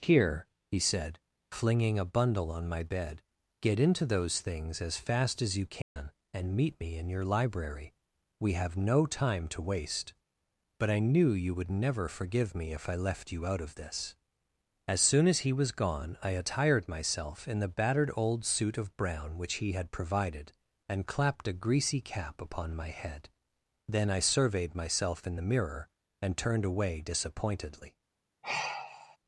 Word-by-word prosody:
"Here," 115 - +5 0.2
he - - +1
said, 80 +1 +1 0.3
flinging 115 -2 +2
a 95 - 0
bundle 100 -3 +2
on 85 +1 -6
my 85 -1 -3
bed, 85 -2 -5 0.4
"get 110 -1 +3
into 175 +5 +5
those 90 - +1
things 80 -3 -6
as 85 -2 -2
fast 125 +1 +1
as 100 -5 +1
you 100 -2 -2
can, 70 -3 -11 0.2
and 95 +1 -3
meet 150 +4 +1
me 80 0 -7
in 80 +2 -6
your 95 +1 -3
library. 90 - -1 0.5
We 105 -3 +1
have 90 0 -2
no 120 +11 +5
time 120 - 0
to - - -6
waste, 95 -6 -3 0.6
but 110 - +2
I 105 - +4
knew 130 +6 +6
you 90 -2 -1
would 90 0 -5
never 100 -2 0
forgive 95 +5 -2
me 80 -2 -5
if 75 0 -8
I 90 - -2
left 95 0 -3
you 85 0 -5
out 95 -1 -1
of 80 -1 -9
this." - - -6 0.7
As 95 -1 +3
soon 150 +6 +9
as 180 -6 +6
he 135 -1 +1
was 130 -3 +1
gone 80 -2 -2
I 100 - -2
attired 115 - +2
myself 80 -1 -3
in 110 -4 -2
the 100 - 0
battered 130 +10 +2
old 115 0 0
suit 110 0 +2
of 105 -4 -5
brown 80 -4 -4
which 90 0 -2
he 100 -3 -2
had 90 -2 -5
provided, 90 -5 -3 0.3
and 95 -1 -3
clapped 140 -4 0
a 100 - -1
greasy 130 +8 +2
cap 110 - -8
upon 80 -1 -7
my 80 0 -7
head. 80 -2 -10 0.6
Then 105 -1 +1
I 95 -1 +1
surveyed 95 - +4
myself 85 0 -1
in 90 -2 -4
the 85 - -6
mirror 90 - -1 0.3
and 95 -3 -1
turned 110 +3 +1
away 95 -4 -1
disappointedly. 85 0 -4
95 Hz, 170 wpm, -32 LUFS, 85-115 Hz, 0.7 s, soon